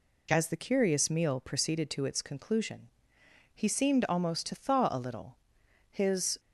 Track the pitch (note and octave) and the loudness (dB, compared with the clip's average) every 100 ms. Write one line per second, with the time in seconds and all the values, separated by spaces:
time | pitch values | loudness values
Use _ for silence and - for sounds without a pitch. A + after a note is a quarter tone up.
0 | _ _ - D#3+ D#3+ E3 - C4+ G#3+ D3 | _ _ 2 2 2 -6 0 2 4 2
1 | - D#3+ E3 C3 - C#3 - D#3+ D3 - | 2 2 0 -2 -4 -4 -2 -2 -2 -2
2 | C3+ - - C#3+ - A3 G#3+ A2+ A#2 _ | -4 -4 -8 -12 -2 -2 -2 -10 -18 _
3 | _ _ - - _ - G#3+ - C#4 C4+ | _ _ -20 -20 _ -4 -4 0 2 4
4 | - F3 F3 E3 - - - C4+ G#3 C3 | 2 0 0 -2 -6 -8 0 2 2 0
5 | B2 A2+ - - _ _ _ _ _ - | -6 -8 -12 -18 _ _ _ _ _ 0
6 | G3 F#3+ - - _ | 2 2 -2 -4 _